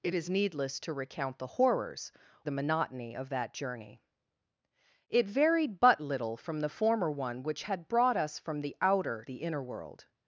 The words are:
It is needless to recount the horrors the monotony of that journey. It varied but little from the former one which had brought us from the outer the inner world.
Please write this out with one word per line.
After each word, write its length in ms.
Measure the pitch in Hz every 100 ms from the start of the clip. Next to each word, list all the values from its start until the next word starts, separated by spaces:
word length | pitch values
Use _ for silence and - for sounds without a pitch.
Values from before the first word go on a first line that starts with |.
It 100 | -
is 160 | 175 156
needless 500 | 190 202 147 135 -
to 120 | -
recount 460 | 139 131 - 135 131
the 80 | 127
horrors 640 | - 254 170 98 - - _ - _
the 100 | 147
monotony 640 | 139 147 156 160 127 117 120
of 140 | 131
that 240 | 131 117
journey. 460 | - 135 120 113 117 _ _ _ _ _ _ _ _ _ _ _
It 160 | 240 202
varied 540 | 220 311 330 294 185
but 200 | 247 -
little 360 | 147 135 113 113
from 240 | - 156
the 80 | 151
former 420 | - 220 226 165
one 320 | 143 131 120
which 220 | 139 151
had 240 | - 185 165
brought 280 | 233 254 214
us 220 | 151 -
from 220 | - 147
the 160 | 143 -
outer 440 | 190 196 151 113
the 140 | 117 123
inner 260 | 165 151
world. 440 | 123 107 78 - - _